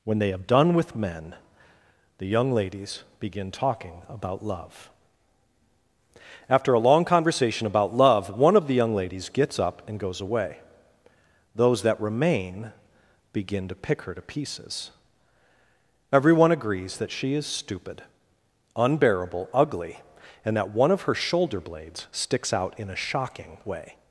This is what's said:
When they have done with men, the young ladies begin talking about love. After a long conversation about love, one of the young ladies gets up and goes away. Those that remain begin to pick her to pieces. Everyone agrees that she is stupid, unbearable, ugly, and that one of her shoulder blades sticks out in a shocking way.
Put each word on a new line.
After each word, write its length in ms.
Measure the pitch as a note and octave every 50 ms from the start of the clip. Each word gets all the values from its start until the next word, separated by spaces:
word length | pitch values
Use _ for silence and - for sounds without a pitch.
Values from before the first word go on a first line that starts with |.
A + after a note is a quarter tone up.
| _
When 140 | A2 A2
they 120 | G#2+ G#2 G2
have 160 | F#2 F#2 F#2
done 260 | - B2 C3+ D#3 F3 E3+
with 220 | E3+ E3 - -
men, 400 | A2+ G#2 F2+ E2 D#2+ D#2 E2 - - _ _ _ _ _ _ _ _ _ _ _ _ _ _ _
the 80 | _ F#2+
young 260 | F#2+ G#2+ A2+ B2 C3+
ladies 520 | B2+ A2+ G2 F#2 F#2+ G2 G2 - - - - _ _ _
begin 320 | - G#2 F2+ G#2 F#2+ F#2+
talking 500 | - - C3 C3+ A#2 - - F2+ E2 E2+ - -
about 340 | C3+ G#2 - F#2 F#2+ G2 G#2+
love. 460 | G#2+ F#2+ E2+ D#2 - - - - - _ _ _ _ _ _ _ _ _ _ _ _ _ _ _ _ _ _ _ _ _ _ _ _ _ - - - - - - -
After 240 | B2 C3+ - C#3 B2
a 60 | A2+
long 260 | A2 B2 C#3+ E3 F3
conversation 640 | - F3+ E3+ D#3+ E3 D#3+ - C3 A2+ G#2 - A2+
about 280 | G#2+ F#2+ G#2+ G#2 F#2 G#2+
love, 400 | A#2+ C3+ C3+ A#2 G#2 F#2 F#2+ G2
one 200 | A2+ C3+ E3 G#3
of 100 | G#3+ D#3+
the 80 | C#3 C3
young 220 | B2 A#2 A2+ A2
ladies 340 | G2+ F#2 F#2 F#2+ F#2+ F2+ -
gets 300 | - C3 C#3+ - - -
up 240 | F#2+ F2 - - -
and 120 | - G#2+ G2+
goes 200 | G#2 F#2 F2+ -
away. 380 | G2 F#2+ A#2 A#2 G2 E2 D2 - - _ _ _ _ _ _ _ _ _ _ _ _ _ _ _ _ _ _
Those 280 | A2 A#2+ B2 B2 G#2+ G2
that 180 | A2+ G#2+ -
remain 720 | G#2+ G#2+ G#2+ A#2 D3+ F3 D#3+ G#2 F#2 F#2 F2+ G2 A#2 A2 - _ _ _ _ _ _ _ _ _ _ _
begin 360 | - G#2+ G2 F2+ G2+ G2 F#2
to 80 | F#2 F#2+
pick 280 | _ - - D3+ - -
her 120 | - E2+
to 60 | F2+
pieces. 680 | - - - D3 C#3 - - - - - - - - - _ _ _ _ _ _ _ _ _ _ _ _ _ _ _ _ _ _ _ _ _ _ _ _
Everyone 400 | C#3 C#3 C3 D#3+ E3 D#3+ E3 D#3+
agrees 460 | E3+ D3 A#2 G#2+ G2+ F#2 F#2 F#2+ -
that 140 | - A2 G2
she 240 | - - - C3 C#3
is 100 | D3+ D3
stupid, 560 | - - - - - G2+ F2+ _ F#2 E2 - - _ _ _ _ _ _ _ _ _ _ _ _ _ _
unbearable, 720 | - A#2 B2+ D3+ D3+ C#3+ A#2+ G2+ F2+ F2+ F2 F2 F2 F#2 - -
ugly, 460 | B2+ C#3+ C#3+ A#2 F2 E2+ E2 - - - _ _ - - - - _ _
and 140 | A2 G#2+
that 160 | A2 G2 F#2+ G#2
one 160 | A2 C3 D#3+
of 140 | G3 F#3+ -
her 120 | - A#2
shoulder 460 | - - - - E3+ F3+ D3+ G#2 F2+
blades 460 | - E2 E2 D#2 D#2 D#2+ - - - _
sticks 400 | - - - - C3+ B2 - -
out 220 | A#2 G2 F#2+ - - -
in 100 | G#2+ G2
a 60 | F#2
shocking 640 | - - - - C#3 C3 - - - - F2 D#2+ - _
way. 320 | G#2 F#2 D#2+ - - - _ _ _